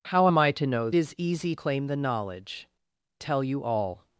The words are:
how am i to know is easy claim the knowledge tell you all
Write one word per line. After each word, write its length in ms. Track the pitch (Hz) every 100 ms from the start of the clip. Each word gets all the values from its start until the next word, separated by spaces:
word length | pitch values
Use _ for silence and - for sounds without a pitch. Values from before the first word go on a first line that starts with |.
how 220 | - 185
am 140 | 185 165
i 140 | 147
to 140 | - 139
know 260 | 120 113
is 200 | 170 156 -
easy 380 | 175 170 175
claim 340 | 156 151 139 139
the 80 |
knowledge 720 | 143 139 117 98 92 98 - - _ _ _ _ _
tell 260 | - 139
you 220 | 131 139
all 400 | 117 110 98 90 _